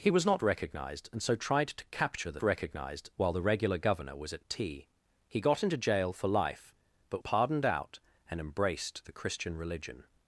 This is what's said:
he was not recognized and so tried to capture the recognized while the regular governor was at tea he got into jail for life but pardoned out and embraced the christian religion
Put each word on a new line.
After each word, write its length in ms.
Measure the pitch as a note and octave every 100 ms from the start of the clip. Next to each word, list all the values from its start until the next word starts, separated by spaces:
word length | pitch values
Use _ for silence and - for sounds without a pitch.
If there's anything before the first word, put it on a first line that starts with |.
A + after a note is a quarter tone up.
he 80 | G#3
was 160 | F3+
not 160 | E3 F#2+
recognized 680 | G#2+ F#2 D#2+ D#2+ C2+ D2 -
and 100 | A2+
so 140 | -
tried 320 | A#2 - C#3+ D3
to 180 | - -
capture 400 | - D#3 - E2+
the 100 | D2
recognized 680 | G#2+ F#2+ E2+ E2 C2+ D2 - -
while 160 | F#2
the 100 | F2
regular 360 | F#2 G#2+ G#2+ F2+
governor 360 | G#2+ F2+ C#2
was 200 | C#2 D2+
at 160 | D#2+ _
tea 400 | - F#2+ C#2 - _ _ _ _
he 140 | A#2
got 240 | D3 D3
into 140 | G3+ D3+
jail 340 | A#2 G2+ F#2
for 160 | - G2
life 480 | G2+ D2+ - - _ _ _ _
but 160 | -
pardoned 480 | - G#2 B2+ D#3 C3+
out 340 | D2+ - - _ _ -
and 80 | E2
embraced 640 | D#2 D2 G2 D#2+ - -
the 80 | -
christian 460 | - F#2 - F2 D#2+
religion 480 | E2 E2+ - B1+ - _